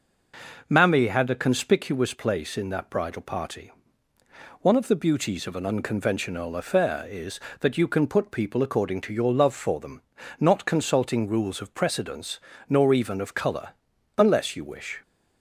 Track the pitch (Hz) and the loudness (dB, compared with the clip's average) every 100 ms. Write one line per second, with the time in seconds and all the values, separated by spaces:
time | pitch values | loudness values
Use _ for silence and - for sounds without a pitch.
0 | _ _ _ - - - _ 151 180 151 | _ _ _ -20 -20 -20 _ 4 6 4
1 | 113 120 127 127 131 123 - 190 - 135 | 4 2 0 0 0 0 2 0 2 -2
2 | 123 - 113 95 73 - 98 92 - 101 | -2 -2 -2 -2 -4 -6 -4 -6 -4 -6
3 | 85 - - 98 78 - - _ _ _ | -6 -8 -8 -8 -8 -12 -18 _ _ _
4 | _ _ _ - - - 175 247 226 185 | _ _ _ -20 -20 0 4 4 2 0
5 | 170 143 - 87 - 90 92 107 - 104 | 2 0 -2 -4 -6 -6 -2 -2 -2 -2
6 | 107 98 - 87 85 85 - 185 147 73 | 0 -2 -4 -6 -6 -6 0 0 2 -4
7 | 82 95 85 - - - 143 165 170 160 | -8 -10 -10 -12 -16 -4 -2 0 0 2
8 | 143 208 202 - 104 120 131 117 95 92 | 2 2 0 -4 -2 -2 0 0 -2 -4
9 | - 107 123 123 143 - - 78 - 67 | -4 -2 0 4 2 2 -4 -4 -6 -18
10 | _ - - - 156 196 - 165 - 135 | _ -20 -18 2 4 4 2 0 2 2
11 | 120 120 104 110 101 - 104 - - - | 2 0 0 0 0 -6 -12 -2 -2 -2
12 | 104 73 - - - - - 139 139 131 | -6 -10 -10 -12 -14 -20 0 4 6 4
13 | 110 95 101 - 139 76 - _ _ _ | 2 -4 -6 -4 -4 -4 -10 _ _ _
14 | _ - 208 143 - - 76 62 - - | _ 4 4 4 0 -10 -10 -12 -12 -14
15 | _ _ _ _ | _ _ _ _